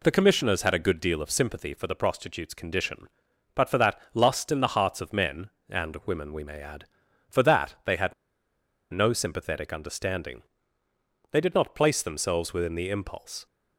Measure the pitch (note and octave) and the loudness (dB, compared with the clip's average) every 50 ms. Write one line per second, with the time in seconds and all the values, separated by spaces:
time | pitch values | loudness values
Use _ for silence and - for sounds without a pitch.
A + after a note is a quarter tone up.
0 | - E3+ - - F#3+ G3+ F#3 - C#3+ A2+ G2 F#2 - F#2+ F2+ F2 D#2 G2 F2+ D#2+ | 4 4 4 6 6 6 6 6 2 2 2 4 2 2 2 4 2 2 2 2
1 | - F2+ E2 D#2 D2+ - - - C3 A#2 - - - D#2 C#2+ - - E2+ F#2 _ | 0 0 0 0 -2 -4 0 0 0 0 -2 -8 -8 -10 -8 -6 -6 -6 -4 _
2 | - F#2+ - - - E2+ - - E2 - - - - E2+ E2+ F#2 - - - - | 0 -2 -2 -2 -14 -12 -10 -10 -10 -10 -12 -12 -10 -4 -4 -4 -4 -4 -8 -12
3 | - _ _ _ _ _ _ _ _ _ _ - C3 - - B2+ A#2 G#2 - - | -18 _ _ _ _ _ _ _ _ _ _ -2 0 0 4 4 4 4 2 -2
4 | - _ _ A2+ A#2 C3 C3 - - - D3+ C#3 B2+ A#2 - A2 G2 F#2 - - | -20 _ _ 4 4 4 4 0 -4 -2 0 0 0 0 2 2 2 2 0 -6
5 | F2+ - - G2+ F#2+ D2 C2+ D#2+ G#2+ - _ _ _ _ G2+ F#2 E2 D#2+ D#2+ - | -10 -4 -2 0 0 0 -4 -8 -14 -14 _ _ _ _ -6 -6 -6 -6 -10 -10
6 | _ - F#2 D#2 D2+ D2 D2+ D#2 D2+ C#2+ D2 D2+ D2 D2 D2+ D2 - _ _ _ | _ -6 -6 -6 -6 -8 -10 -10 -10 -10 -12 -14 -14 -14 -14 -16 -18 _ _ _
7 | _ _ _ _ _ _ - C3 B2 D3+ D#3 F#2+ C#2 - - _ _ - F#2+ F2 | _ _ _ _ _ _ 0 2 4 6 4 4 2 -4 -10 _ _ -2 0 0
8 | G2 F2+ - _ _ _ _ _ _ _ _ _ _ _ _ _ _ _ - F#2 | 0 -2 -4 _ _ _ _ _ _ _ _ _ _ _ _ _ _ _ 0 2
9 | G#2 A#2 A#2+ - - F2+ D2+ F2 - - D#2 D2+ D#2 - E2+ D#2 D#2 E2 - - | 2 2 2 0 -2 -4 -4 -6 -6 -4 -6 -6 -6 -8 -10 -10 -10 -10 -10 -6
10 | - F#2+ F#2+ F2+ - - B1 A#1 _ _ _ _ _ _ _ _ _ _ _ _ | -4 -4 -4 -4 -6 -10 -14 -14 _ _ _ _ _ _ _ _ _ _ _ _
11 | _ _ _ _ _ _ - D3+ D#3+ F3+ - F#3+ D3+ - _ - D3 D#3 C#3 - | _ _ _ _ _ _ -2 0 0 2 0 0 0 0 _ 2 2 4 4 0
12 | - - - - - F#2+ F2 E2+ E2+ - - F2+ E2+ E2 E2 E2+ F2+ F#2 G2+ G2+ | -4 -4 -6 -4 -2 0 0 0 0 -2 -2 -2 -2 -2 -2 -4 -4 -4 -4 -4
13 | F#2 - - - _ - - - - _ _ _ _ _ _ | -6 -8 -12 -14 _ -14 -16 -16 -16 _ _ _ _ _ _